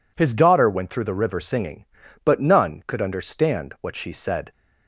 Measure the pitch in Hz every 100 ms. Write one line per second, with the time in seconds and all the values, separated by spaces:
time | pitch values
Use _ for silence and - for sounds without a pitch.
0 | _ - 156 113 165 180 117 92 92 -
1 | 107 95 107 87 - 127 87 73 _ _
2 | - _ - 143 143 185 90 78 - 113
3 | 98 92 - - 156 101 69 - 90 -
4 | 87 82 - 85 73 _ _ _